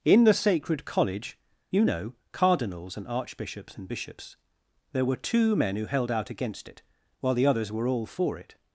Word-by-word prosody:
"In 235 +4 +8
the 220 -2 +9
sacred 170 -7 +1
college, 100 +4 -1 0.3
you 200 +4 +4
know, 115 - -1 0.2
cardinals 105 - +1
and 100 - -8
archbishops 125 +1 -6
and 95 - -12
bishops - - -8 0.6
there 130 0 +1
were 130 0 +1
two 225 -2 +2
men 100 0 +1
who 110 0 -3
held 130 -3 -1
out 110 -3 -2
against - - -6
it - - -17 0.4
while 130 0 +1
the 125 +2 +3
others 115 -7 +2
were 115 +3 -2
all 120 -4 0
for - - -2
it. - - -18
125 Hz, 185 wpm, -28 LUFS, 110-165 Hz, 0.6 s, the